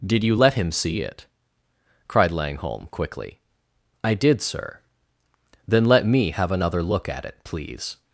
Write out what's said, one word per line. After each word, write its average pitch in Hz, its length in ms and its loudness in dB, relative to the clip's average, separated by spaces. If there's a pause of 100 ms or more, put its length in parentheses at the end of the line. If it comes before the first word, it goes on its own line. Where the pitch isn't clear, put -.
"Did 107 200 0
you 113 120 2
let 131 200 4
him 85 180 -2
see - 300 -4
it?" - 240 -10 (840)
cried 90 240 4
Langholm, 71 540 -6
quickly. - 520 -8 (640)
"I 110 120 2
did, 131 280 2
sir." - 380 -10 (880)
"Then 113 160 4
let 120 220 6
me 113 240 2
have 90 220 -2
another 87 300 0
look 92 280 -2
at - 160 -10
it, - 180 -16
please!" - 540 -10 (160)